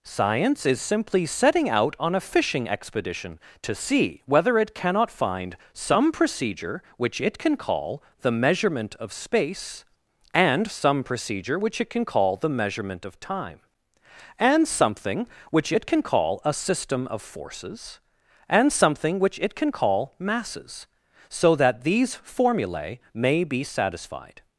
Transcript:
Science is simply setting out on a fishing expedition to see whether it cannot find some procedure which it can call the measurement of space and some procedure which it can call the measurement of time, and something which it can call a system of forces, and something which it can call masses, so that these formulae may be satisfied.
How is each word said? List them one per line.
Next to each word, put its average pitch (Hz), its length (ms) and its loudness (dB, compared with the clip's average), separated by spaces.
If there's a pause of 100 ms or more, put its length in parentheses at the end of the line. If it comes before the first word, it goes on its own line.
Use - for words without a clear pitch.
Science 123 600 0
is 127 160 2
simply 208 460 0
setting 302 420 2
out 113 300 2
on 165 160 0
a 185 60 0
fishing 147 460 0
expedition 90 720 -6 (220)
to 107 140 -4
see - 500 0
whether 175 320 4
it 220 160 0
cannot 202 380 0
find 92 440 -4 (180)
some 254 380 2
procedure 113 680 -4 (160)
which 120 240 -2
it 175 160 -2
can 311 180 0
call 87 460 -4 (200)
the 123 100 2
measurement 131 640 0
of - 180 -10
space - 720 -4 (480)
and 170 380 4
some 143 320 2
procedure 120 560 -4
which 220 200 -4
it - 120 -4
can 240 120 -2
call 98 320 2
the 156 140 -2
measurement 101 560 -4
of 95 140 -14
time, 123 400 -8 (800)
and 294 280 6
something 113 600 0 (240)
which 160 200 2
it - 140 0
can 320 160 2
call 95 420 0
a 147 100 2
system 135 540 -2
of 107 140 -6
forces, - 760 -14 (500)
and 247 240 4
something 160 460 2
which 190 180 2
it - 160 -2
can 302 180 -2
call 107 480 -2
masses, - 680 -8 (420)
so 165 280 4
that 123 260 4
these 214 340 2
formulae 107 840 -2 (140)
may 131 300 2
be 135 200 -4
satisfied. 85 800 -6 (160)